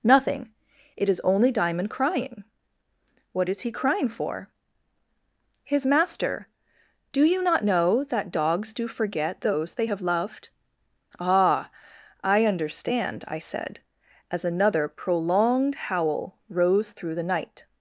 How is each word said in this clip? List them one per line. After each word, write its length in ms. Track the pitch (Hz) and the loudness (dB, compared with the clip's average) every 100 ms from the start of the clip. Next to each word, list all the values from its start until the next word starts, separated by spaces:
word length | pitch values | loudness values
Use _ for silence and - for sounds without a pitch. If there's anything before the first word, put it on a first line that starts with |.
"Nothing, 480 | 226 262 262 90 - _ _ _ _ - | 6 4 4 -6 -10 _ _ _ _ -2
it 120 | 202 | 0
is 100 | 180 | 2
only 300 | 185 196 247 | 2 4 4
Diamond 380 | 233 170 170 208 | 2 0 -2 -4
crying." 540 | - 269 359 - - - _ _ _ _ _ _ _ _ | -2 -2 -2 -6 -12 -20 _ _ _ _ _ _ _ _
"What 160 | 185 180 | -4 -2
is 140 | 196 | -2
he 100 | 233 | -4
crying 380 | 220 262 392 254 | -2 0 0 -2
for?" 400 | - 151 95 196 _ _ _ _ _ _ _ _ _ _ _ | -2 -6 -6 -12 _ _ _ _ _ _ _ _ _ _ _
"His 220 | - 285 262 | -2 0 2
master. 640 | 285 349 - 160 92 202 _ _ _ _ _ _ | 2 2 -2 -2 -4 -10 _ _ _ _ _ _
Do 120 | 269 | 2
you 180 | 311 370 | 2 4
not 220 | 370 339 | 0 0
know 400 | 202 180 170 226 | 2 2 4 2
that 280 | 277 226 170 | 0 -4 -2
dogs 420 | 170 151 175 214 | 0 0 0 -2
do 140 | - 233 | -6 -6
forget 540 | - 208 175 156 196 | -4 -4 -2 -4 -2
those 340 | 220 160 160 - | -2 0 -2 -4
they 100 | |
have 180 | 226 202 | -4 -2
loved?" 480 | 180 170 202 - - _ _ _ _ _ _ - | -2 -2 -2 -8 -20 _ _ _ _ _ _ -6
"Ah, 500 | 180 190 185 135 - - - - - _ | 2 4 6 4 -2 -20 -20 -20 -20 _
I 220 | 190 208 | 2 4
understand," 760 | 226 180 151 - - 247 127 180 - | 4 2 -4 -4 -2 -2 -2 -6 -8
I 120 | 160 | -8
said, 400 | - - - - _ _ _ _ _ | -6 -8 -8 -12 _ _ _ _ _
as 120 | 175 | -4
another 440 | 175 175 208 170 151 | -2 2 2 2 -2
prolonged 880 | - - 170 165 185 226 254 277 | -6 -2 0 2 2 2 2 0
howl 600 | 277 - 180 160 147 185 _ _ | -2 -4 0 0 -2 -6 _ _
rose 420 | 175 175 196 214 | 0 4 4 0
through 240 | - 170 | -8 -6
the 80 | 160 | -4
night. 420 | 170 175 - - - _ | -2 -2 -4 -18 -20 _